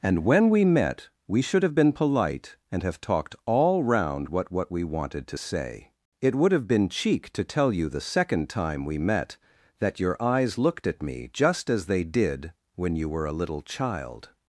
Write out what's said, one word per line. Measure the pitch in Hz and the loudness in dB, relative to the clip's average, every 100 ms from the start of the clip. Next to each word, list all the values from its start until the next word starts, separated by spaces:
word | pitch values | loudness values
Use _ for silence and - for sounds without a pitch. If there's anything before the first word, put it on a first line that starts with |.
And | 98 87 | 2 2
when | 85 170 226 | 4 4 6
we | 214 | 4
met | 190 165 78 - - _ - | 4 4 2 -2 -14 _ -2
we | 110 | -2
should | - 190 | 2 2
have | 180 | 2
been | 151 151 | 4 4
polite | 147 151 139 85 69 - - _ | 4 0 2 0 -4 -12 -20 _
and | 90 | -2
have | 90 - | -2 -4
talked | - 85 - - | -2 -2 -2 -10
all | - 117 165 185 | -2 2 4 2
round | 123 117 80 71 71 | 2 2 2 -2 -2
what | 87 90 | -4 -2
what | 90 87 | -4 -2
we | 87 | -4
wanted | 85 78 71 73 67 | -2 -4 -4 -6 -8
to | 71 | -10
say. | - 85 62 57 - _ _ _ | -6 -4 -6 -10 -18 _ _ _
It | 131 | 0
would | 131 180 | 2 2
have | 175 113 | 2 2
been | 113 98 | 2 4
cheek | - 220 156 - | 0 0 0 -2
to | - | -6
tell | 95 151 135 | -4 0 0
you | 92 78 | 2 -2
the | 71 | -4
second | - 180 180 90 73 | -2 -2 0 -2 -2
time | - 80 73 | -2 -2 -2
we | 71 76 | -4 -2
met | 85 104 62 - _ _ _ _ | 0 0 -2 -12 _ _ _ _
that | 101 - | -2 0
your | 92 - | -2 0
eyes | 120 127 127 107 | 0 0 0 0
looked | 147 - 92 | 0 0 -6
at | - | -4
me | 73 64 60 | -8 -8 -12
just | - 151 180 - | 0 0 0 -2
as | 113 85 | -2 0
they | 95 | -2
did | 82 117 92 69 78 _ _ | 0 0 0 -2 -10 _ _
when | - 90 | -4 -2
you | 80 78 | -2 -2
were | 80 76 | -2 -4
a | 78 | -2
little | 85 76 | -4 -6
child. | - - 131 90 62 57 - _ _ | -8 -6 -4 -4 -8 -14 -20 _ _